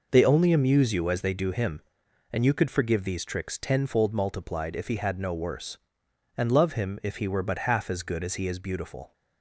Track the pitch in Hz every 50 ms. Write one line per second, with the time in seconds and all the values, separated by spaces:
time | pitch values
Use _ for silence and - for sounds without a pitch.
0 | _ _ - 127 104 110 143 160 180 175 170 151 131 131 139 143 135 113 110 87
1 | 82 87 90 92 - 95 95 95 95 95 92 120 120 98 78 76 _ _ _ _
2 | _ _ _ _ _ _ - 117 120 135 143 - 160 131 - - 120 113 113 101
3 | 92 98 90 85 - - - 90 - - - - - - 135 135 139 135 - 113
4 | 110 104 110 107 98 98 - 101 87 - - 80 80 82 82 - 90 - 120 104
5 | 110 101 92 92 95 92 87 82 82 87 67 - - - - _ _ _ _ _
6 | _ _ _ _ _ _ _ - 120 117 123 143 170 165 - 110 101 92 101 104
7 | - 101 - - 107 98 95 98 90 92 90 - - - 120 110 - - 95 87
8 | - - 87 82 85 90 - - 95 90 90 92 92 95 92 87 80 - - 64
9 | 65 - _ _ _ _ _ _